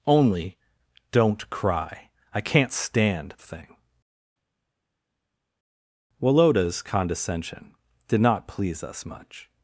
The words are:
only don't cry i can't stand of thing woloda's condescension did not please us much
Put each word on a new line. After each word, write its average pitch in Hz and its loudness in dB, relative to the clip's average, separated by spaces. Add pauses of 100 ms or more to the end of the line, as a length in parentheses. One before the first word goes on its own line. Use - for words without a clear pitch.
only 110 2 (540)
don't 110 2
cry 85 -4 (240)
i 104 -2
can't 135 2
stand 98 -2
of - -20
thing - -18 (2500)
woloda's 131 4
condescension - -4 (340)
did 110 2
not 113 2
please 90 -6
us - -14
much - -18 (140)